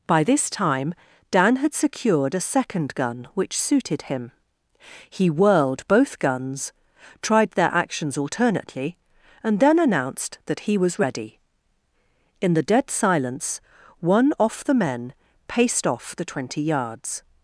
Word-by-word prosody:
By 160 -3 +4
this 275 - +3
time 145 +1 -1 0.4
Dan 205 +7 +5
had 305 +2 -1
secured 195 - 0
a 185 - -2
second 180 - -1
gun 125 -2 -4
which 190 - -2
suited 255 - 0
him. 130 -4 -7 0.8
He 190 -3 +1
whirled 160 -6 +3
both 240 +8 +4
guns, 135 0 -3 0.5
tried 220 -2 +3
their 175 -4 +2
actions 165 -4 -1
alternately, 150 - -2 0.5
and 220 -3 +1
then 300 +5 +6
announced 190 - 0
that 155 - -5
he 210 -1 0
was 180 -3 0
ready. 115 -4 -3 1.0
In 185 -3 +2
the 160 - +3
dead 240 - +2
silence, 145 -5 0 0.4
one 210 - +4
off 220 +1 0
the 290 - +2
men 130 - -1 0.3
paced 240 -1 +2
off - - -3
the 175 - -6
twenty 145 -1 -7
yards. 130 -8 -3
170 Hz, 140 wpm, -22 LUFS, 135-220 Hz, 1.0 s, then